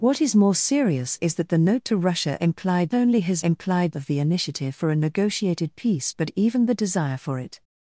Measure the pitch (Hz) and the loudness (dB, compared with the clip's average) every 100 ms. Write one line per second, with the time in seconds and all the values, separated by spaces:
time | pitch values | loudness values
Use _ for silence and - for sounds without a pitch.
0 | 226 285 294 214 202 190 - 285 247 135 | 2 2 4 6 4 2 0 2 2 0
1 | 127 - 170 - 170 165 165 247 - 208 | -4 -2 -2 -2 0 2 4 2 0 0
2 | 180 170 151 139 175 170 190 180 175 247 | 0 0 -4 0 -2 0 -2 0 0 2
3 | 240 233 175 175 170 165 190 180 175 151 | 2 2 0 0 0 -2 0 0 0 -4
4 | 139 143 147 175 - - 135 - 165 156 | -4 0 0 0 -2 -6 -6 -2 0 0
5 | 151 175 208 - 196 165 160 - 240 160 | 0 0 -2 0 -2 -2 -4 -4 -2 -2
6 | - - 160 - 220 247 233 226 208 175 | -4 -4 -4 0 0 2 0 0 -2 -2
7 | 147 135 - 131 123 - _ _ | -2 -4 -6 -6 -8 -16 _ _